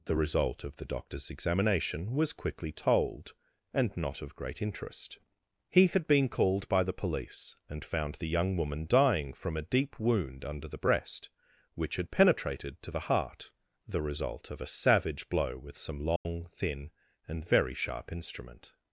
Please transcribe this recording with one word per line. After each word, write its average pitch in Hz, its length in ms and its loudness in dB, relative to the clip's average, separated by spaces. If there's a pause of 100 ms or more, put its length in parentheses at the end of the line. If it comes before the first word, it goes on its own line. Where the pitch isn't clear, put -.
The 80 100 2
result 76 500 2
of 71 140 -8
the 69 80 -8
doctor's 67 440 -6
examination 87 840 0
was 151 180 0
quickly - 400 -4
told, 76 600 0 (400)
and 120 240 0
not 73 240 -2
of 71 140 -8
great 67 260 -6
interest. - 580 -6 (500)
He 185 180 8
had 175 200 0
been 139 220 4
called 98 400 2
by 92 140 4
the 90 120 0
police - 600 -4 (140)
and 76 140 -6
found 76 320 -2
the 82 140 -4
young 87 260 2
woman 78 340 -2
dying 107 440 4
from 80 240 -4
a 78 100 -4
deep 135 320 0
wound 87 460 0
under 73 220 -4
the 78 120 -8
breast, - 500 0 (460)
which 80 220 -2
had 90 140 -4
penetrated 71 720 2
to - 80 -8
the 78 200 -4
heart, 85 400 -2 (360)
the 90 140 -2
result 73 500 -4
of 73 100 -8
a 67 60 -6
savage 95 640 2
blow 67 280 0
with 69 200 -12
some 73 280 -6
long, 85 380 -2
thin, 73 480 -6 (360)
and 80 200 -4
very 69 280 4
sharp - 360 -6
instrument. 62 640 -10 (200)